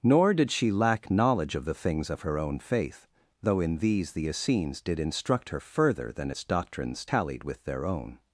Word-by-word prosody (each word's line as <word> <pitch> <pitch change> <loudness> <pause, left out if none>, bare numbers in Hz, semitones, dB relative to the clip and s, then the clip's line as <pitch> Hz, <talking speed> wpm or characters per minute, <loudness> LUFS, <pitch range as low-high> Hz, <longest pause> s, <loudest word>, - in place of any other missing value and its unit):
Nor 165 - +8
did 150 - +3
she 115 -3 +3
lack 110 +2 +2
knowledge 105 - +3
of - - -5
the - - -2
things 80 -1 -2
of - - -5
her 75 -1 -2
own 75 -2 -3
faith, - - -3 0.4
though 100 -3 +3
in 80 -2 0
these 100 -4 +1
the 80 -1 -3
Essenes 80 - 0
did 85 -3 -3
instruct 80 -1 -1
her - - -5
further 155 -7 +1
than 70 -2 -6
its 70 - -5
doctrines 60 +1 -3
tallied 65 -3 -1
with - - -8
their 65 +6 -4
own. 95 -4 -5
90 Hz, 200 wpm, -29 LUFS, 75-115 Hz, 0.4 s, Nor